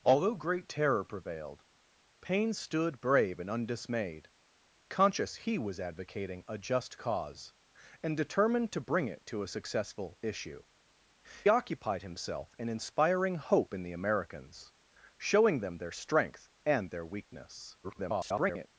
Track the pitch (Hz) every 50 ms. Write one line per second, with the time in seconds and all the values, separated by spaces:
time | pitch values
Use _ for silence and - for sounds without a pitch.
0 | _ 120 131 143 165 208 240 165 143 165 180 180 - - - 147 151 143 123 104
1 | 92 - 107 95 85 92 85 80 76 73 73 - _ _ _ _ _ _ _ _
2 | _ _ _ _ - - 185 202 220 226 214 - - - - 160 160 170 147 -
3 | - 123 139 135 113 92 90 82 87 98 110 117 117 107 120 110 - - 120 117
4 | 104 90 80 78 - - _ _ _ _ _ _ _ _ _ _ _ _ - -
5 | 196 202 196 - 104 - - - - 226 233 175 113 101 90 87 92 87 82 85
6 | 95 - - 107 98 90 92 90 - - 110 104 101 - 127 127 120 - - -
7 | - 123 107 92 78 73 71 - - - _ _ _ _ _ - - - - -
8 | - 160 156 147 151 - - 196 208 226 240 240 240 214 - 165 123 - 143 180
9 | 151 104 - - _ - 120 104 101 92 - 107 - - - 113 101 - - -
10 | 98 82 87 _ - 110 101 - - 80 71 62 - _ _ _ _ _ _ _
11 | _ _ _ _ _ - - - - 196 214 247 - - 165 - - 110 98 90
12 | 92 95 82 - - - 82 71 76 - _ - 117 117 113 110 - - _ -
13 | 151 170 185 185 185 190 185 160 - - 208 160 98 - 101 95 90 87 87 87
14 | 92 104 107 101 87 - - 76 65 69 - - - - _ _ _ _ _ -
15 | - - _ _ - - - 208 226 220 165 123 101 92 87 85 87 85 - -
16 | - - 151 156 113 76 - - - _ _ _ _ 151 147 120 98 82 - 85
17 | 82 82 95 104 - _ - 73 64 - - - - - - _ - 95 - -
18 | 95 87 104 95 87 - - 120 160 196 175 190 71 _ _